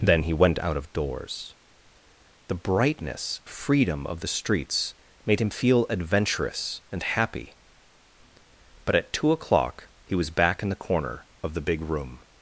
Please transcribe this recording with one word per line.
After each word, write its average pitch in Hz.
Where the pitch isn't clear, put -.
Then 85
he 82
went 82
out 82
of 73
doors. -
The 95
brightness 95
the -
freedom 87
of 82
the -
streets -
made 107
him 107
feel 123
adventurous 92
and 90
happy. -
But 92
at -
two 151
o'clock 76
he 95
was 82
back 87
in 101
the 95
corner 69
of 80
the 80
big 78
room. 71